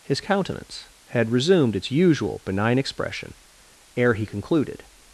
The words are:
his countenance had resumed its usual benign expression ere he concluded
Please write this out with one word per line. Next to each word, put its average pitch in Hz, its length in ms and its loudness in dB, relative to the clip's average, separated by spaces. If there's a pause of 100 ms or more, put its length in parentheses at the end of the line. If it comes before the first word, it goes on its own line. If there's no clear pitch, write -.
his - 200 -2
countenance - 640 -4 (180)
had 117 260 0
resumed 131 440 4
its 95 160 -4
usual 135 540 2
benign 104 320 0
expression - 560 -6 (640)
ere 123 180 4
he 104 120 -2
concluded 101 640 -2 (280)